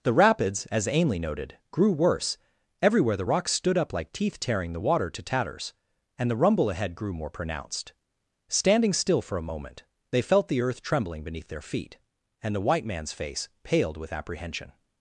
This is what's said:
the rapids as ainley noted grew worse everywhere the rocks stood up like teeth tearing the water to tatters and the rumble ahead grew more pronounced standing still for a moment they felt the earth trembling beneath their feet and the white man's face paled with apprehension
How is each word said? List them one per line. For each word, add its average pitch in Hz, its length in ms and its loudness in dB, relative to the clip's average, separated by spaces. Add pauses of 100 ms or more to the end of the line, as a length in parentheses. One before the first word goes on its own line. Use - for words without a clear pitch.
the 123 100 2
rapids 120 540 4
as 104 200 0
ainley 127 320 2
noted 73 380 -4 (120)
grew 202 220 4
worse 147 480 2 (420)
everywhere 175 360 4
the 92 80 -2
rocks 147 280 0
stood 180 260 0
up - 140 0
like 85 220 -6
teeth - 260 -4
tearing 92 320 -2
the 82 80 -4
water 110 320 0
to - 140 -12
tatters - 500 -4 (440)
and 123 120 0
the 113 60 0
rumble 165 320 4
ahead 90 260 -4
grew 101 200 -4
more 78 160 -6
pronounced - 640 -8 (520)
standing 214 460 4
still 160 300 2
for 95 160 -4
a 82 140 -4
moment 71 320 -10 (260)
they 123 120 2
felt 196 260 4
the 131 120 0
earth 123 220 -2
trembling 85 420 -2
beneath 80 240 -8
their 76 140 -8
feet - 340 -8 (460)
and 104 120 -2
the 98 60 0
white 147 240 0
man's 82 280 -6
face - 360 -8 (140)
paled 101 340 0
with 78 160 -8
apprehension 80 600 -8 (280)